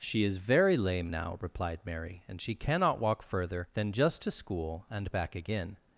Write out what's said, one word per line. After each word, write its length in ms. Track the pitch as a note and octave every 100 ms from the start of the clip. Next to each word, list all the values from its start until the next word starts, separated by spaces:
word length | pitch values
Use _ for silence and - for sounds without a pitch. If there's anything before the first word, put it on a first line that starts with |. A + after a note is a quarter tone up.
"She 200 | - A2+
is 140 | G2+ F#2+
very 400 | F#2+ C#3 F#3+ E3
lame 340 | F#2+ F2+ E2+
now," 280 | E2 E2+ F2+
replied 400 | F2+ - F2 E2
Mary, 380 | F2+ E2 E2 F2+ -
"and 120 | F#2
she 140 | -
cannot 460 | G#2+ - E3 F3 C3
walk 200 | A2 A2
further 460 | - F#2+ F2+ F2+ F2
than 180 | - G#2
just 320 | G2+ D#3 -
to 80 | G#3+
school 540 | - - F2+ D#2+ E2 -
and 220 | G#2+ G2
back 240 | G2 E2
again." 420 | F#2+ F2 G#2+ F#2 G2 _